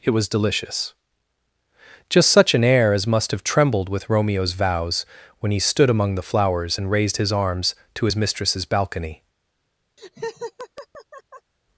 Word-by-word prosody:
It -, -, +1 dB
was 110 Hz, -3 st, 0 dB
delicious 105 Hz, 0 st, -2 dB, 1.2 s
just 175 Hz, -, +6 dB
such 200 Hz, -1 st, +7 dB
an 115 Hz, -, +2 dB
air 120 Hz, -3 st, +5 dB
as 100 Hz, +1 st, -1 dB
must 110 Hz, -1 st, 0 dB
have 100 Hz, -, -5 dB
trembled 110 Hz, -8 st, +1 dB
with 100 Hz, 0 st, -7 dB
Romeo's 105 Hz, -4 st, 0 dB
vows 90 Hz, -2 st, -2 dB, 0.3 s
when 105 Hz, -, -3 dB
he 100 Hz, -, -1 dB
stood 135 Hz, +8 st, +3 dB
among 100 Hz, -4 st, 0 dB
the 90 Hz, -1 st, -7 dB
flowers 90 Hz, -5 st, -1 dB
and 100 Hz, -2 st, -6 dB
raised 105 Hz, -1 st, 0 dB
his 105 Hz, -2 st, -1 dB
arms 90 Hz, -3 st, -1 dB, 0.2 s
to 115 Hz, -, -2 dB
his 105 Hz, -2 st, 0 dB
mistress's 100 Hz, -3 st, -1 dB
balcony. 90 Hz, -5 st, -5 dB
100 Hz, 145 wpm, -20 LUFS, 95-110 Hz, 1.2 s, such